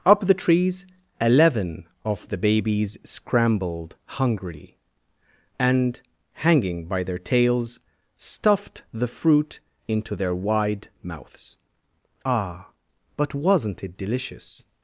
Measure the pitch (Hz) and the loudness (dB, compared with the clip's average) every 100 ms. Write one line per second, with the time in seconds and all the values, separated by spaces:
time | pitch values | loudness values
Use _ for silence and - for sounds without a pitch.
0 | - 202 185 185 - 170 185 180 - _ | 6 4 4 0 2 2 2 -4 -12 _
1 | _ _ 117 127 160 120 90 82 - _ | _ _ 4 6 4 2 -4 -8 -14 _
2 | 110 104 - 95 107 110 107 107 104 - | -6 -6 -6 -2 2 2 2 0 -2 -4
3 | - - - 120 117 107 92 85 82 - | -6 -10 -2 2 2 2 -2 -6 -10 -16
4 | _ - 131 107 92 78 - _ _ _ | _ -4 -2 -2 -6 -12 -18 _ _ _
5 | _ _ _ _ _ - 127 127 127 120 | _ _ _ _ _ -2 0 2 0 -4
6 | _ _ _ - 160 160 95 87 82 92 | _ _ _ -2 2 4 2 -4 -4 -4
7 | 92 90 - 123 120 123 117 - _ _ | -2 -6 0 2 2 0 -4 -10 _ _
8 | _ _ - - - 101 - - _ 110 | _ _ -8 0 2 2 -2 -20 _ -4
9 | 120 - 160 147 151 - _ _ - 110 | -4 0 4 4 2 -10 _ _ -4 -4
10 | - 95 92 90 98 107 107 104 - _ | -2 -4 -2 -2 0 0 0 -4 -8 _
11 | 90 80 - - - - _ _ _ _ | -10 -10 -12 -12 -12 -12 _ _ _ _
12 | _ _ 135 120 95 87 - _ _ _ | _ _ -2 -2 -2 -8 -16 _ _ _
13 | _ - 143 139 160 185 110 92 95 92 | _ -4 -4 0 2 2 0 -6 -10 -8
14 | 98 123 - - - - - _ | -4 -4 -6 -12 -10 -10 -12 _